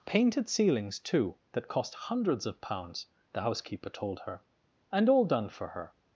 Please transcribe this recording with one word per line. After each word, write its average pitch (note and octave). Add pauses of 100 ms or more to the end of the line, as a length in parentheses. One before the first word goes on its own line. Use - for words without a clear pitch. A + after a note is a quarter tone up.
Painted A#3
ceilings, A#2+
too, A#2 (180)
that -
cost -
hundreds G#3
of G#2
pounds, F2+ (260)
the F#2+
housekeeper -
told G2+
her, F#2+ (500)
and G#3
all C4
done A#2
for -
her." E2+ (220)